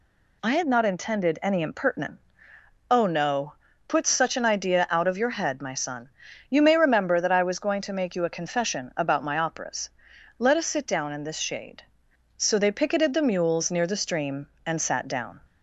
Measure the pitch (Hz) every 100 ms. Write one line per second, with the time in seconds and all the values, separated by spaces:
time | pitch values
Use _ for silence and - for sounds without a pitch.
0 | _ _ _ _ 214 294 330 240 226 180
1 | - 220 175 156 196 190 160 - 254 -
2 | 147 - _ _ - - _ _ _ 247
3 | 208 156 147 139 143 - _ _ - 320
4 | - - 254 262 233 208 185 180 175 170
5 | 180 185 240 220 160 135 139 131 - 123
6 | 120 _ - - _ 277 302 320 311 220
7 | 185 175 180 185 180 185 202 202 202 196
8 | 185 180 170 - 170 247 226 151 127 -
9 | 165 147 143 151 160 - - - - _
10 | - - - _ 247 311 320 311 - 180
11 | 147 147 151 156 - 127 110 - _ _
12 | _ _ _ _ - 214 202 208 294 330
13 | 311 294 285 185 165 165 160 175 170 208
14 | - 170 143 139 143 _ - 160 - 131
15 | 135 135 107 90 - _